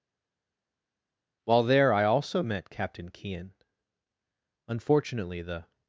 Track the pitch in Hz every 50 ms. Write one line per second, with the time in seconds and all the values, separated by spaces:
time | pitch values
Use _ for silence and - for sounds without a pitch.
0 | _ _ _ _ _ _ _ _ _ _ _ _ _ _ _ _ _ _ _ _
1 | _ _ _ _ _ _ _ _ _ 110 113 120 117 117 131 139 139 131 107 101
2 | 104 107 113 139 147 - - 185 156 117 104 92 - - - - 101 92 - -
3 | 87 90 - - - 101 95 87 90 95 _ _ _ _ _ _ _ _ _ _
4 | _ _ _ _ _ _ _ _ _ _ _ _ _ - 117 117 - - 151 147
5 | - - 127 117 95 87 90 87 85 87 87 82 85 _ _ _ _